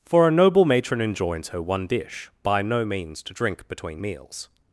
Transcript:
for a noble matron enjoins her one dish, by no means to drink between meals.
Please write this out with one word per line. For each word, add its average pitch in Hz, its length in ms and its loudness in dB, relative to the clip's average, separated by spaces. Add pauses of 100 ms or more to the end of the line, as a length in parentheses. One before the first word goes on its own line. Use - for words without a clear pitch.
for 170 220 6
a 160 40 4
noble 180 340 6
matron 123 360 2
enjoins 90 480 -4
her 87 120 -6
one 92 260 -4
dish, - 420 -6 (140)
by 101 180 2
no 117 240 -2
means 92 380 -8
to - 100 -14
drink 104 340 -6
between 80 360 -10
meals. 85 480 -10 (240)